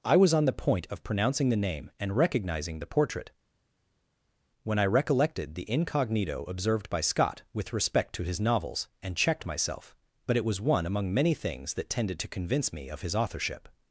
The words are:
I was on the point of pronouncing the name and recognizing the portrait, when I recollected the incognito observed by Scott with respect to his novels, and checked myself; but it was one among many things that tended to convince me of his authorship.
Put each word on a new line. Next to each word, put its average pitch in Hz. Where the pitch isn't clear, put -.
I 131
was 185
on 156
the 131
point -
of -
pronouncing 117
the 107
name 82
and 98
recognizing 82
the 80
portrait, -
when 107
I 101
recollected 120
the 87
incognito 110
observed 101
by 82
Scott -
with 107
respect -
to 92
his 82
novels, 107
and 90
checked -
myself; -
but 120
it 107
was 101
one 110
among 95
many 156
things 67
that -
tended 98
to -
convince 98
me 69
of 71
his 87
authorship. -